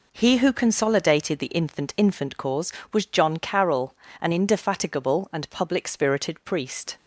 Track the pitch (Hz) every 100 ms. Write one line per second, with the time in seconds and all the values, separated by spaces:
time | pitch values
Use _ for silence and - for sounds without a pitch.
0 | _ - 233 254 262 240 233 214 220 214
1 | 175 151 - 151 131 170 160 - 143 -
2 | 208 - 139 - 135 135 175 - - 214
3 | 190 - 160 160 - 196 185 135 135 _
4 | - - 165 170 196 208 - 190 170 147
5 | 131 156 196 160 147 - 175 - - -
6 | 143 139 - 160 - 180 131 - - -